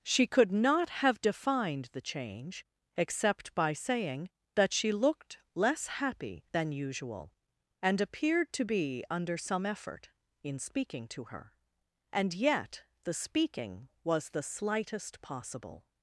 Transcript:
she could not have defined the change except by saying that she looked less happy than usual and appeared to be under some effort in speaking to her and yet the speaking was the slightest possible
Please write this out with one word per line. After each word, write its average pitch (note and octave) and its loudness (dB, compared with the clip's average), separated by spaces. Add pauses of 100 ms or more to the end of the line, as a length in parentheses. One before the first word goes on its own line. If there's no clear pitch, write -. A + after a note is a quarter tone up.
she - 4
could A3 6
not C#4 4
have C4 2
defined G3+ 0
the C3 -8
change B2 -8 (320)
except - 0
by D#3 4
saying E3+ -2 (260)
that G3 6
she - 2
looked A#3+ 2 (180)
less A#3 2
happy A#2+ -4
than D#3+ 0
usual C3+ -6 (480)
and F#3+ 4
appeared D#4+ 2
to C4 0
be E3 0
under E3+ -2
some F#3 -2
effort - -8 (340)
in C#3 -4
speaking C3+ -6
to B2 -10
her - -14 (580)
and F#3+ 0
yet G3+ 0 (200)
the - -4
speaking A2+ -4 (140)
was D#3+ 2
the D3 -2
slightest - -6
possible A#2+ -10 (180)